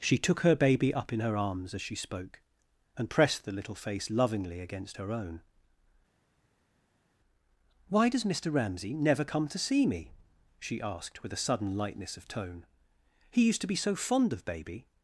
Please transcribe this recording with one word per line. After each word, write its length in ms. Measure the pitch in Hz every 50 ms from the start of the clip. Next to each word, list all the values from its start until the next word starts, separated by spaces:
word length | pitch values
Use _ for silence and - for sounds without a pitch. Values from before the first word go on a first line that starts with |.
She 160 | - - 139
took 220 | - - - 175 -
her 160 | - 175 160
baby 380 | 147 147 135 131 120 135 135 -
up 200 | 135 - - 120
in 60 | 110
her 180 | 113 117 107
arms 380 | 104 101 101 92 92 92 92 -
as 60 | 95
she 120 | - - 107
spoke, 480 | - - - - 92 92 92 - - _ _ _ _ _ _ _ _ _ _ _
and 120 | - 120 -
pressed 360 | - - 156 139 - - -
the 60 | 107
little 240 | 98 101 95 - 104
face 340 | - - 110 101 98 - -
lovingly 500 | 107 117 127 117 110 104 92 90 87 87
against 380 | 90 90 101 95 95 - -
her 160 | - 98 98
own. 300 | 113 117 104 85 82 82 _ _ _ _ _ _ _ _ _ _ _ _ _ _ _ _ _ _ _ _ _ _ _ _ _ _ _ _ _ _ _ _ _ _ _ _ _ _ _ _ _ _ _ _ _ _ _ _ _
"Why 220 | - 185 214 233 240
does 160 | 240 254 214
Mister 260 | 202 165 - - 170
Ramsay 420 | 147 143 117 101 92 87 101 98 -
never 300 | 156 147 156 143 147 147
come 240 | - - 151 156 147
to 100 | - 185
see 280 | - - 277 285 277
me?" 240 | 180 95 82 82 - - - - _ _ _ _ _ _ _
she 220 | - - 117 113
asked 420 | 117 104 92 85 - - _ - -
with 80 | 95
a 140 | 98 - -
sudden 320 | - 123 104 104 98 95
lightness 400 | 101 104 101 - - 95 - -
of 100 | 90 -
tone. 400 | - - 113 98 90 90 85 - _ _ _ _ _ _ _ _ _ _ _ _ _
"He 160 | - 247 233
used 140 | 226 208 -
to 120 | - 185 196
be 40 |
so 180 | - - 208 196
fond 380 | - - - 247 269 262 202 127
of 120 | 90 _
baby." 420 | - 85 82 76 - 85 117 - _ _ _